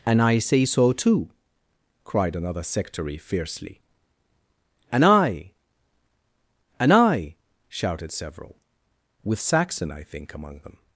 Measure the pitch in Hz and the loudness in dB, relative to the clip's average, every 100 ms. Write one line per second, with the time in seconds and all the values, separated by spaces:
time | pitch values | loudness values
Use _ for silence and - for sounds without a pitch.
0 | - 113 117 117 - 135 131 - 123 131 | 2 4 4 2 2 0 2 2 2 2
1 | 226 202 82 _ _ _ _ _ _ _ | 2 0 -2 _ _ _ _ _ _ _
2 | - 107 90 82 87 85 80 - - - | -4 -2 0 -2 -6 -6 -6 -6 -6 -8
3 | 76 76 - 92 80 - - - _ _ | -8 -8 -6 -4 -4 -10 -14 -16 _ _
4 | _ _ _ _ _ _ _ _ _ 120 | _ _ _ _ _ _ _ _ _ 4
5 | 170 208 156 87 - _ _ _ _ _ | 6 6 2 -4 -12 _ _ _ _ _
6 | _ _ _ _ _ _ _ _ 127 208 | _ _ _ _ _ _ _ _ 6 6
7 | 233 127 76 - _ _ _ - 98 80 | 6 2 -4 -14 _ _ _ -6 -4 -4
8 | 80 - 80 - - - _ _ _ _ | -8 -10 -12 -14 -20 -20 _ _ _ _
9 | _ _ 101 110 - 160 180 - 80 73 | _ _ -6 -4 0 0 -2 -6 -8 -10
10 | 73 76 73 73 73 73 - - _ | -14 -14 -14 -14 -14 -16 -20 -20 _